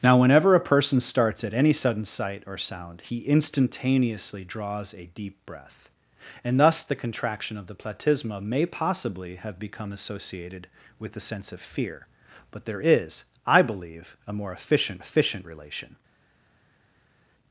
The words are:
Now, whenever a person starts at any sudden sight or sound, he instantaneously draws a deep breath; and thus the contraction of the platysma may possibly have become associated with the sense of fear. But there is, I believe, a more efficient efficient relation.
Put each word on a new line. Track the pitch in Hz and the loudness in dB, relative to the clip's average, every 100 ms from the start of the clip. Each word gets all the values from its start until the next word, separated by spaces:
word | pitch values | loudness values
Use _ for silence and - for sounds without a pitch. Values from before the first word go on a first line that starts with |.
Now, | 127 127 | 8 8
whenever | 127 147 190 | 8 8 8
a | 185 | 4
person | - 143 - 131 | 6 4 4 0
starts | - - 110 - | 2 2 0 0
at | 110 | -4
any | 110 151 | 2 4
sudden | 147 127 107 | 4 2 0
sight | 101 - 101 101 - | -6 -6 -6 -6 -10
or | 95 | -10
sound, | - 92 87 85 | -8 -8 -12 -14
he | - 120 | -8 -6
instantaneously | 107 151 143 - 127 - 131 135 123 104 - 101 | 4 4 4 2 0 0 0 2 2 -2 -8 -10
draws | 92 113 101 104 101 | -10 -8 -6 -6 -8
a | 95 87 | -14 -14
deep | 98 101 _ | -10 -10 _
breath; | - 78 71 - _ _ _ _ - - | -16 -16 -16 -20 _ _ _ _ -20 -8
and | - 127 | 0 6
thus | 156 160 | 6 6
the | - | -4
contraction | 127 120 - 117 107 - | -4 -4 -4 -6 -6 -8
of | 104 92 | -10 -12
the | |
platysma | 101 110 104 - 143 113 101 | -12 -10 -2 2 2 0 -6
may | 104 127 | -2 0
possibly | 175 - 165 180 120 95 90 | -2 -2 -2 -2 -4 -6 -10
have | 90 110 90 | -10 -10 -10
become | 104 - 101 | -12 -8 -10
associated | 101 - 101 - 90 87 92 - _ - _ | -8 -8 -10 -10 -10 -10 -12 -16 _ -20 _
with | 107 | -10
the | 107 | -6
sense | - 101 - | -6 -6 -10
of | 90 | -14
fear. | - - 107 76 - _ _ - _ | -10 -6 -6 -8 -20 _ _ -20 _
But | 107 | -12
there | - 104 | -8 -2
is, | 156 139 80 - - _ | 4 4 4 -10 -12 _
I | - 160 | 4 6
believe, | 139 98 85 82 - _ - | 4 -2 -8 -14 -18 _ -8
a | |
more | 104 101 | -6 -6
efficient | 90 - 147 - 90 | -10 0 0 0 -8
efficient | - 156 - 98 | -2 0 0 -4
relation. | 90 80 73 - - - _ _ _ _ _ _ _ _ _ _ _ _ _ _ _ | -12 -16 -14 -14 -14 -20 _ _ _ _ _ _ _ _ _ _ _ _ _ _ _